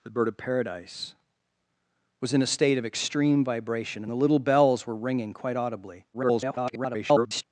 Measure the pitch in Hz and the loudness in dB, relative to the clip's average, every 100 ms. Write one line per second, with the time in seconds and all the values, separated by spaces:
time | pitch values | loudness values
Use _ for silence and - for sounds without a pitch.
0 | - 113 113 98 127 127 113 90 90 - | -4 0 0 -2 -4 -2 -2 -8 -14 -14
1 | - _ _ _ _ _ _ _ _ _ | -14 _ _ _ _ _ _ _ _ _
2 | _ _ 127 139 127 - 139 131 113 - | _ _ -2 0 0 2 2 2 -2 -6
3 | - 147 147 143 131 117 113 113 110 107 | -4 0 4 4 2 -2 -4 -6 -6 -8
4 | 110 120 147 151 127 139 139 123 - 110 | -6 0 4 4 4 6 6 4 -4 -6
5 | 123 127 110 - 131 123 120 110 95 90 | -2 -2 -4 -6 -4 -2 -4 -6 -12 -18
6 | _ 113 127 117 127 123 127 113 131 113 | _ -2 2 2 0 -4 -6 -4 -4 -4
7 | 101 147 117 - - | 4 4 4 -4 -8